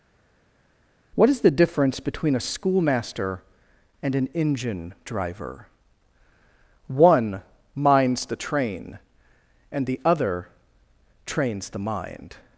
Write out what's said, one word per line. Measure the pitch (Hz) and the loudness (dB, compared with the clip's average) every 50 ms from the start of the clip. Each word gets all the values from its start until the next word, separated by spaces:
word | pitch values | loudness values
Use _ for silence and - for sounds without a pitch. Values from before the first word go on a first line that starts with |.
| _ _ _ _ _ _ _ _ _ _ _ _ _ _ _ _ _ _ _ _ _ _ - | _ _ _ _ _ _ _ _ _ _ _ _ _ _ _ _ _ _ _ _ _ _ 4
What | - 202 254 | 4 4 4
is | 285 - | 4 4
the | - 185 | 4 4
difference | 139 139 170 165 - - 139 135 123 - | 6 6 2 2 4 2 2 2 0 -2
between | - 143 - - - 156 135 | -8 -8 -6 -2 0 0 0
a | 120 | 0
schoolmaster | - - - - - 190 185 190 170 151 135 120 110 - - 123 101 95 92 90 _ _ _ _ _ _ _ _ _ _ _ _ | -2 -6 -10 -4 -2 0 0 2 2 2 0 0 -2 -6 -6 -4 -4 -4 -4 -6 _ _ _ _ _ _ _ _ _ _ _ _
and | - 139 131 | -4 -2 0
an | 135 127 - - | 0 -2 -2 -2
engine | 170 156 151 143 120 120 120 104 87 82 87 - _ _ | -2 0 0 0 -2 -2 -4 -6 -6 -8 -12 -14 _ _
driver? | - 120 101 92 87 87 - 78 64 67 - - _ _ _ _ _ _ _ _ _ _ _ _ _ _ _ _ _ _ _ _ _ _ _ _ - | -8 -6 -4 -4 -4 -6 -8 -10 -10 -10 -12 -18 _ _ _ _ _ _ _ _ _ _ _ _ _ _ _ _ _ _ _ _ _ _ _ _ -8
One | 135 135 160 180 165 131 113 107 95 92 - _ _ _ _ _ _ | 4 6 8 8 8 6 2 0 -4 -8 -10 _ _ _ _ _ _
minds | 139 143 143 139 139 131 127 127 120 - | 0 4 4 6 6 4 2 0 -2 -4
the | - 117 | -8 -8
train | - - - 156 147 131 110 95 80 - - - - _ _ _ _ _ _ _ _ _ _ _ _ _ _ | -8 -6 -4 -2 -2 -2 -2 -6 -8 -10 -14 -16 -18 _ _ _ _ _ _ _ _ _ _ _ _ _ _
and | - 143 131 | -6 -6 -4
the | 120 131 - - | -4 -6 0 2
other | 165 170 147 135 101 87 90 87 - _ _ _ _ _ _ _ _ _ _ _ _ _ _ _ | 0 2 2 0 -2 -2 -4 -6 -12 _ _ _ _ _ _ _ _ _ _ _ _ _ _ _
trains | - - 165 139 123 107 98 - - | -8 -4 -2 -2 -2 -2 -6 -8 -10
the | - 104 | -8 -6
mind. | 98 110 107 92 87 - - - - 87 - - - _ _ | -6 -4 -4 -6 -8 -10 -12 -16 -16 -18 -20 -20 -20 _ _